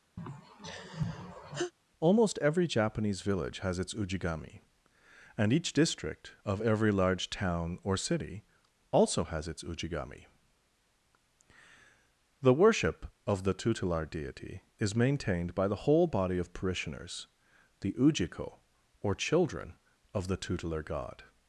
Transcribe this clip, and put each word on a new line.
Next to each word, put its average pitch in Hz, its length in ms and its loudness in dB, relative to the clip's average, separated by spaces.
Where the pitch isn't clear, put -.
Almost 202 380 6
every 156 280 2
Japanese 107 540 0
village 90 380 -2
has 92 200 -2
its 92 140 -4
Ujigami; 90 640 -4
and 107 160 4
each 170 180 0
district - 720 0
of 104 180 -2
every 110 300 4
large 92 380 2
town 85 540 -2
or 95 140 0
city 95 460 -4
also 151 320 4
has 80 240 -4
its 80 160 -10
Ujigami. 82 600 -8
The 127 120 8
worship 160 540 4
of 98 200 0
the 95 100 2
tutelar 87 540 0
deity - 520 -10
is 101 180 -2
maintained 113 600 0
by 98 140 0
the 104 140 -2
whole 165 240 4
body 92 300 0
of 87 160 -4
parishioners, - 720 -6
the 95 140 -2
Ujiko, 127 680 0
or 98 160 0
children 135 640 -2
of 92 140 -2
the 92 100 0
tutelar 82 460 -4
god. 71 400 -8